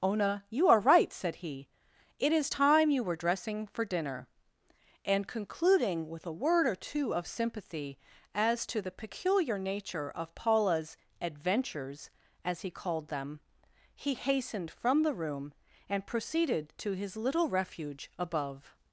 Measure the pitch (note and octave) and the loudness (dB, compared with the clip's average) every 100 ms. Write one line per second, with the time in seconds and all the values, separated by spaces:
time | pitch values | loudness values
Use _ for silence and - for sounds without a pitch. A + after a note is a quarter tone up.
0 | F#3+ G#3+ G3+ G3+ _ A#3 F4 A3 A3 E4 | 0 2 0 -2 _ 2 6 8 8 6
1 | G3+ - F3 - E3 C3+ C3+ _ _ _ | 6 -2 -6 -6 -10 -10 -12 _ _ _
2 | _ _ D4 D#4+ C#4 - C#4+ D#4 D#4 C4+ | _ _ 2 2 0 2 4 6 6 2
3 | F#3+ E3 E3+ F#3 - G#3+ G#3+ - A3 F3 | 0 0 0 0 -4 -6 -6 -4 -2 -2
4 | D3 B2+ - _ _ _ _ _ _ _ | -2 -6 -10 _ _ _ _ _ _ _
5 | - G3 G3 A#3 G#3 - F4 F#4+ A3+ E3 | -2 0 0 -6 -8 0 4 4 4 -2
6 | D#3 E3 F3 D#3+ C#4 E4+ C#4+ F#3 - D4 | -4 -8 -8 -2 2 4 2 -2 -4 -4
7 | C4+ D#3+ E3+ - A#3 A3 - D#3+ C#3+ C#3 | -2 -2 -4 -4 -4 -4 -8 -8 -8 -10
8 | _ - _ G3+ A3+ A#3 - A3+ F#3 - | _ -20 _ -2 0 0 -4 -4 -6 -10
9 | G#3+ - F4+ G4 C#4+ G3 F#3+ G3+ - E3+ | -14 -4 2 2 2 -2 -2 -4 -6 -6
10 | C#3+ - E3 - A3+ A3 G#3 D#3+ D#3+ - | -6 -6 -8 -2 2 4 4 2 -2 -16
11 | _ _ F3 D3 E3 G#3+ B3+ D#3 C3+ C#3+ | _ _ -8 -4 0 0 0 -6 -8 -10
12 | - _ _ _ F3+ F3 F#3 - F3+ D#3+ | -16 _ _ _ -6 -4 -6 -6 -2 -2
13 | D3+ C#3+ C#3 D3+ _ _ _ _ _ _ | -2 -6 -4 -10 _ _ _ _ _ _
14 | C#4+ C4 - C#4 - G3+ E3+ - A#3+ D4 | -4 -2 0 0 0 -6 -6 -2 2 4
15 | D#4 G#3 D#3 C#3+ C#3+ _ _ - _ G3 | 2 0 -4 -4 -8 _ _ -20 _ -4
16 | - A#3 - D#4+ D#4 F3 D3+ - G#3+ F#3+ | -2 -6 -2 0 2 0 -2 -6 -4 -4
17 | G3 A3 A#3 D#4+ D#4 F#3 F#3 - D3 C#3+ | -4 -2 0 0 2 0 -2 -6 -8 -8
18 | - - F3 D#3+ C#3+ C3+ - _ _ | -14 -8 -4 -2 -4 -8 -16 _ _